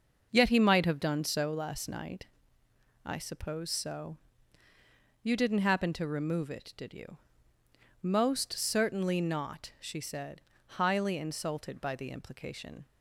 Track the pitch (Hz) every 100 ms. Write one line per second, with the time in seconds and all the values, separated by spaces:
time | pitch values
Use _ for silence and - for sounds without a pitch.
0 | _ _ _ 226 240 233 214 185 175 147
1 | 160 147 156 - 147 156 156 - - -
2 | 165 185 - _ _ _ _ _ _ _
3 | - 160 - - - 156 165 - 156 151
4 | 156 156 _ _ _ _ _ _ _ _
5 | _ _ 220 233 240 208 196 190 170 160
6 | 156 147 156 170 147 135 - - 131 -
7 | - 156 _ _ _ _ _ _ _ _
8 | 180 202 247 262 - - - 220 220 196
9 | 185 180 170 156 139 156 - - - 156
10 | - 147 143 - _ _ _ - 180 196
11 | 202 170 156 - 160 151 - - 139 131
12 | 131 127 - - - - - - - _